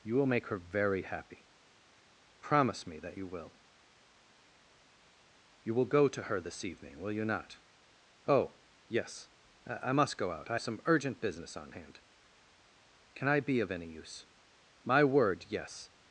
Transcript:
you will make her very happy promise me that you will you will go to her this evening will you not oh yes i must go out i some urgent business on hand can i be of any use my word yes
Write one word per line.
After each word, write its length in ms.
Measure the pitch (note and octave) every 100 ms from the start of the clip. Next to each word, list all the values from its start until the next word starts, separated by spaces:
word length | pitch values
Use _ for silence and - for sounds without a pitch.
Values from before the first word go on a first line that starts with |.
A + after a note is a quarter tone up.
you 120 | G#2+
will 100 | B2
make 220 | C3+ A#2+ -
her 100 | G#2
very 460 | F2 G2+ G2+ F#2+
happy 420 | - E2 - - - - - _ _ _ _ _ _ _
promise 460 | - D3 B2+ F#2+ -
me 140 | D#2
that 180 | E2+ F#2+
you 80 | F#2
will 280 | F2 D2+ - - - _ _ - _ _ _ _ _ _ - - _ - _ _ - _ -
you 100 | A2
will 120 | A2+ B2+
go 220 | C#3+ C#3+
to 160 | C3
her 160 | G2 G2+
this 240 | F2 -
evening 360 | G2+ D#2+ C#2 C#2
will 120 | G2+
you 140 | G#2+ A2
not 320 | G2 - - - _ _ - _ _ -
oh 240 | C3+ E2+ - - - -
yes 420 | A2 - - - - - - -
i 260 | A#2 B2
must 260 | C#3 C#3 -
go 140 | G2
out 200 | D#2+ C#2+
i 80 | A#2
some 220 | - G#2+ -
urgent 340 | D#3+ C#3 A2+
business 360 | G#2+ E2 D#2 E2+
on 160 | D2
hand 280 | - D#2 - _ _ _ _ - _ _ _ _ - -
can 140 | - C#3
i 120 | D3
be 200 | C#3+ B2+
of 100 | F#2+
any 180 | F2+ E2
use 380 | D#2+ D#2+ - - - _ _ - -
my 200 | - C3
word 420 | D3 C#3 G#2+ F2 -
yes 420 | G2 D2+ - - _ -